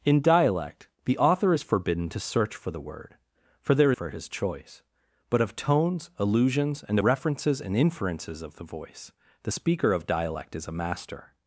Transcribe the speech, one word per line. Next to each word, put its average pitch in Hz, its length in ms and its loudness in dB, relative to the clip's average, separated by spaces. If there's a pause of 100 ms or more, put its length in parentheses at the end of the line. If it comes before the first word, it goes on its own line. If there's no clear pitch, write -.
In 147 160 4
dialect 135 680 2 (160)
the 127 140 0
author 175 340 4
is 151 80 0
forbidden 87 480 0
to 98 100 -8
search - 360 -2
for - 160 -8
the 80 100 -10
word, 76 360 -14 (420)
for - 160 2
there 143 160 4
for 85 200 -2
his 82 180 -12
choice; - 540 -8 (480)
but 117 100 2
of 110 160 -2
tones, 160 640 0
allusions, 131 640 2
and 104 200 0
references 139 580 0
and 95 160 -4
inferences 92 640 0
of 78 160 -12
the 82 80 -12
voice, - 480 -14 (300)
the 107 80 -4
speaker 160 420 0
of 87 160 0
dialect 80 480 -4
is 82 140 -10
a - 20 -10
master. - 640 -8 (120)